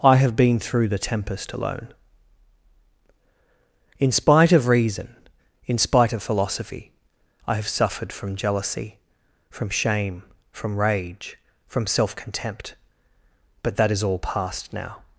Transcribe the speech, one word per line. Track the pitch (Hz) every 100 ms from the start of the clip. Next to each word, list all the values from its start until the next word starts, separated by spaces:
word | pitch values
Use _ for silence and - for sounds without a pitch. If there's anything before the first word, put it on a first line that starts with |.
I | 139
have | 131 135
been | 113 123 117
through | - 120 113
the | 101
tempest | - 110 104 95 -
alone. | - 104 90 - - _ _ _ _ _ _ _ _ _ _ _ _ _ _ _ _ _ _ _ _
In | 135
spite | - - 151 165
of | 170 120
reason, | 123 113 101 - - - _ _ _ -
in | 120
spite | - 131 117
of | 110
philosophy | - 104 101 - - - - _ _ _ _ _ -
I |
have | 107 104
suffered | - 110 - 107
from | - 101
jealousy, | 95 104 101 - 117 107 _ _ _ _ _ _
from | - 104
shame, | - 117 104 98 90 - _ _
from | - 107 104
rage, | 104 104 87 95 - - _ _
from | _ 131 107
self | - 107
contempt. | - - - 113 107 - - _ _ _ _ _ _ _ _
But | 117 104
that | 110
is | 101
all | 101 92
past | - 104 92 - -
now." | 95 92 - -